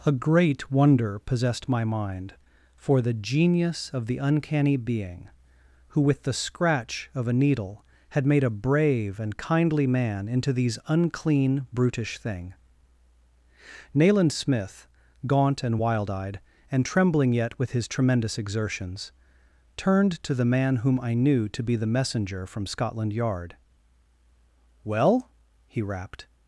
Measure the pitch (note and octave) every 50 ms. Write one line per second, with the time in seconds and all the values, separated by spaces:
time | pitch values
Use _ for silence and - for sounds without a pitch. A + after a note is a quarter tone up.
0 | - D#3 C#3+ B2 - D3+ D#3+ E3+ F3+ D#3+ C#3 - - - C3+ C3+ C#3+ D3 C#3+ A#2+
1 | A#2+ G#2 G2+ G#2 _ - B2+ A#2 B2 B2 A#2 - - - B2+ A#2 A2+ A2 A2 A2
2 | G#2 G2 F#2+ F#2 F#2 F#2+ - _ _ _ _ _ _ _ _ _ - - C#3 C3
3 | A#2 B2 A#2 A2 G2+ G#2 C3 D3+ E3+ F3 F3 F3 E3+ E3+ D#3 - - - - C3
4 | A2+ A2 B2+ C3 C#3 C#3 D3+ D3+ - - D#3 D3 C#3+ C#3+ C#3+ C3 A2+ A2+ A#2 A2
5 | G2+ F2+ F2 F2 F#2 - - _ _ _ _ _ _ _ _ _ _ _ - D#3
6 | C#3+ C#3+ C#3 - - C#3 A#2+ - - - - - F3 E3+ D#3 B2+ A2+ - - -
7 | - - - C3+ A#2+ A#2 A#2+ B2+ C#3+ C#3+ C#3 B2 G2+ F#2 G#2 - _ _ _ _
8 | _ _ - D3+ B2+ C#3 D3 D3 C3+ B2 A2 G2+ G2+ B2+ C#3 D3+ D#3 D3+ C3+ A#2
9 | G#2+ G2+ F#2+ G#2 A2 G#2+ G#2 - - - E3 E3 E3+ E3 D#3 D3+ C#3 B2+ B2+ B2+
10 | B2 A2+ G2+ G2 G2 A2 B2 B2+ A#2+ C#3 C3 B2 B2+ A#2+ A2 - _ - D#3 E3
11 | E3+ D#3+ - - - D#3+ D3+ C#3 C3+ C3 C3+ C#3+ C3 - - A#2+ B2 B2 - B2
12 | A2 - - - - A#2+ G2+ F2+ F2 F#2 - _ _ _ _ _ _ _ _ _
13 | _ _ _ _ _ _ _ _ _ _ _ _ - - - - - _ - C#3
14 | D#3 F#3+ G#3 G3+ F3 D3 - - - - C3 A2+ F#2+ - - - - _ _ _
15 | _ _ _ _ - B2 C#3 C#3 C#3 C#3 C#3 - - A#2+ A2+ A2 A2+ A#2 A#2 G#2+
16 | G#2 G2 G2 F#2+ F#2+ G2 G2 - _ _ _ _ _ _ C#3 C3 B2+ - - F#3
17 | F#3 F#3 D#3 D3+ C#3 B2+ A#2+ A#2+ A2+ A#2 - - B2+ - - A#2+ A2+ - - -
18 | C3 B2+ B2+ A#2+ A2 G#2+ - - G#2+ G2+ G2+ A2 G#2+ G#2 - - G2 F#2 F2+ G2+
19 | - - _ _ _ _ _ _ _ _ _ _ _ _ _ - - F#3+ F#3+ G3
20 | G3+ G3+ E3+ - - - C#3+ B2 A#2+ A#2+ B2 C3 C3 C3+ C3 A#2+ G#2 C3+ C3 B2+
21 | B2 A#2 A#2 A#2+ B2 D3 C#3+ B2 G#2+ G2+ - - A#2+ A2 A#2+ A2 A2+ A2 A#2 C3
22 | C3+ - - A#2 G#2 F#2 G2 F#2 F#2 - - A#2 G2+ - - - A#2+ A2 - A2+
23 | A2 G#2+ G#2 A2+ A#2 A2+ G2 F2 F2 E2+ - _ _ _ _ _ _ _ _ _
24 | _ _ _ _ _ _ _ _ _ _ _ _ _ _ _ _ - G#2+ G#2 G#2+
25 | B2+ F3 A#3 B3+ - _ _ _ _ _ _ _ _ _ _ A#2+ G#2+ G2 G2+ F2+
26 | F#2 - - - - _ _ _ _